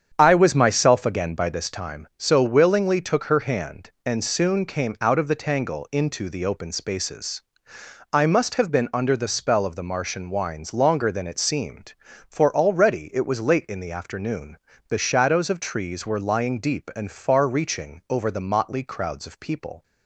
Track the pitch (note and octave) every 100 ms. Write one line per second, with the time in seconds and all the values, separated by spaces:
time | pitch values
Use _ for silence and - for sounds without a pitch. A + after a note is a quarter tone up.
0 | _ - D#3 F3+ F#3 C3+ A#2 - C3+ B2
1 | A#2+ F#2+ E2+ E2 F2 E2 - - E2+ D2
2 | D#2 _ - D3+ B2 B2+ F3 G3+ F#3+ F#3
3 | F3 D3+ - D3+ C#3 A2+ D2 D#2 - _
4 | - A#2 - - F3 G3 F#3 D3+ A#2+ -
5 | A2+ C3+ D3 D3+ D3+ C#3+ B2 D2+ - C#3+
6 | D3 - F#2+ F2+ F2+ G2 E2+ - - F#2+
7 | - - - - _ _ _ - - -
8 | - D3 D#3 G3+ A#3+ - G3 C#3 A#2+ B2
9 | B2+ C3 A2+ - - A2 F#2+ E2+ F2+ F#2
10 | F2+ - F2+ G2 F2+ D#2 E2 A2+ C#3 E3
11 | A#2 F#2+ F2 - - D3+ F2+ A#1 - -
12 | - - _ - D3 - F3+ F3 G#3 G#2
13 | D2+ B2+ C3 B2 A#2 E3 - G2 F2+ E2+
14 | - G2 G#2 G2+ D2 D#2 _ _ _ A2
15 | - C3 C3 E3 E3+ F2 - A#2 F2+ F2+
16 | A2 G#2+ G2+ A2 A#2+ B2 C#3+ G#2 - -
17 | G2+ - - C3 C#3 C3+ D#3+ - D2 D#2
18 | _ B2+ G#2+ G2 F#2+ G#2 - C3 C3 -
19 | F2 C#2 - - - D3+ - E2 _ _